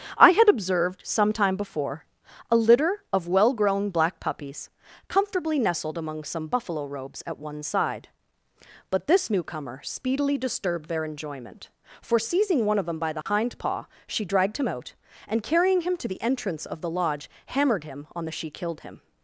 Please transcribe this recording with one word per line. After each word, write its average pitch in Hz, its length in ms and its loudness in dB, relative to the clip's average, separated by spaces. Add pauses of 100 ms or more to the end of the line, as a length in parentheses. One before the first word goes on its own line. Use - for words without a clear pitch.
(180)
I - 140 10
had 392 180 8
observed 185 540 0
some 214 300 2
time 196 220 2
before 156 500 -4 (440)
a 233 60 4
litter 240 480 4 (100)
of 175 140 0
well 196 260 4
grown 202 360 0
black 165 300 0
puppies, - 500 -8 (380)
comfortably 320 520 0
nestled 170 380 -2
among 156 260 -6
some 156 240 -6
buffalo 160 380 -4
robes 139 420 -10
at 165 100 -6
one 151 240 -10
side; 147 460 -2 (840)
but 185 160 0
this - 240 4
newcomer 151 540 -4
speedily 277 560 -2
disturbed 175 500 -4
their 160 160 -2
enjoyment; 147 640 -10 (320)
for - 160 0
seizing 339 480 2
one 208 140 2
of 165 80 -2
them 165 100 -2
by 160 160 -2
the 156 160 -8
hind 214 300 0
paw, 110 260 -4 (220)
she - 180 -4
dragged 196 320 0
him 277 100 0
out, 135 280 -6 (320)
and 220 160 -2
carrying 359 380 2
him 349 160 -2
to 254 100 -8
the 190 120 -4
entrance 226 460 -2
of 160 160 -8
the 165 80 -4
lodge, 165 400 -2 (160)
hammered 262 380 0
him 147 320 -12
on 165 100 -4
the 160 80 -4
she 156 180 -8
killed 170 300 -6
him. - 220 -16 (220)